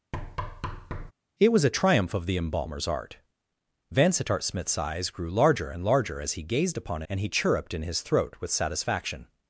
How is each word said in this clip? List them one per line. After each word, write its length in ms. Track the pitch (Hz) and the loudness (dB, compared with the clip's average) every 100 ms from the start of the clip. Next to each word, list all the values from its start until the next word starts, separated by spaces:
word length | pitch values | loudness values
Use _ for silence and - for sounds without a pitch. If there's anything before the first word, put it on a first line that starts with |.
| _ - - - - - - - - - - _ _ _ | _ -8 -8 -8 -10 -8 -8 -8 -10 -10 -10 _ _ _
It 120 | 214 | 6
was 120 | 226 | 6
a 60 | 139 | 4
triumph 460 | - 190 143 90 101 | 4 4 4 4 -2
of 100 | 85 | 0
the 100 | 92 | 0
embalmer's 520 | 82 80 76 71 85 | 0 -2 -4 -4 -4
art. 300 | 71 50 - _ _ _ _ _ _ _ | -4 -6 -18 _ _ _ _ _ _ _
Vansittart 480 | 101 170 - - 95 | 4 4 4 0 0
Smith's 380 | - 92 - - | 0 -4 -4 -4
eyes 300 | 76 80 90 | -2 -4 -6
grew 200 | - 85 | -4 -2
larger 400 | 98 151 151 71 | 4 4 4 -2
and 140 | 82 | -4
larger 380 | 95 135 101 71 | 2 2 0 -6
as 120 | 73 | -6
he 100 | - | -6
gazed 340 | 78 120 180 - | -2 -2 0 -4
upon 260 | - 80 80 | -6 -6 -4
and 120 | 98 | -4
he 80 | 104 | -2
chirruped 440 | - 190 95 - | 0 2 0 -2
in 100 | 82 | -6
his 180 | 80 82 | -4 -6
throat 340 | - 143 78 - | 0 0 0 -6
with 100 | 85 | -6
satisfaction. 760 | - 78 80 - 98 - 67 58 _ | -2 -2 -2 -4 -4 -4 -10 -14 _